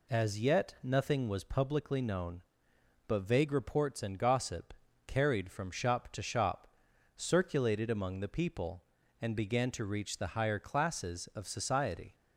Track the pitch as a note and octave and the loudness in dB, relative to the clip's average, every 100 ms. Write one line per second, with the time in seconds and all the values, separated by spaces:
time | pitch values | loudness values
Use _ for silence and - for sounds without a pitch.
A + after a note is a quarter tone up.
0 | _ A#2 A2 G#2 B2 F3+ - - B2+ C3+ | _ 2 2 2 4 4 2 -8 0 0
1 | - C#3+ A#2+ G2 - - C3+ D3 - C#3 | 2 0 0 -2 -2 -2 0 -2 0 -2
2 | A#2+ F#2+ F2 F2 _ _ _ _ _ _ | 0 -2 -4 -8 _ _ _ _ _ _
3 | - G#2+ F#2+ B2 D3+ C#3 - D3 C#3+ - | -2 -2 4 4 4 0 0 0 0 -2
4 | G#2 F#2+ A#2+ C3 - E2+ - - _ _ | -6 0 2 2 0 -8 -10 -20 _ _
5 | - C3 D3 A2 F2+ - F#2+ - B2 B2 | -4 2 2 2 -2 -8 -8 -2 0 0
6 | - - - B2 G2 - - _ _ _ | -2 -8 -4 2 2 0 -12 _ _ _
7 | _ - - E3+ F#3 D3 A#2+ G#2 A2+ G#2+ | _ -10 2 2 4 2 2 2 0 -2
8 | F#2+ F#2+ G2 - F3 - E2+ F2 _ _ | -2 -4 -4 -2 -4 -2 -6 -6 _ _
9 | _ _ A#2 A2 G2+ A#2+ B2+ - G2+ G#2 | _ _ -2 -2 0 2 0 -2 -4 -2
10 | G2 - F#2+ A2+ A2 G2+ - C#3+ E3 - | -4 -4 -4 0 0 0 -2 -2 0 -2
11 | F2+ F2 - - F#2 - - C3+ C3 E2 | -6 -8 -8 -10 -8 -6 -2 0 0 -4
12 | F#2 _ _ | -10 _ _